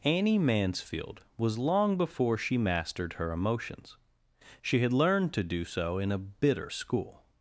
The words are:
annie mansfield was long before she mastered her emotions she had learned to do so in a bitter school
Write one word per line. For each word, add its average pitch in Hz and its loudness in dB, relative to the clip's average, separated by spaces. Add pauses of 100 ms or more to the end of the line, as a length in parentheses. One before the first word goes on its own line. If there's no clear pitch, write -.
annie 202 2
mansfield 101 0 (140)
was 113 0
long 190 2
before 131 0
she 127 0
mastered 87 -2
her 82 -2
emotions 101 -4 (640)
she - 0
had 120 2
learned 175 2
to 104 0
do 87 -2
so 87 -2
in 98 0
a 98 0
bitter 98 -2
school - -6 (180)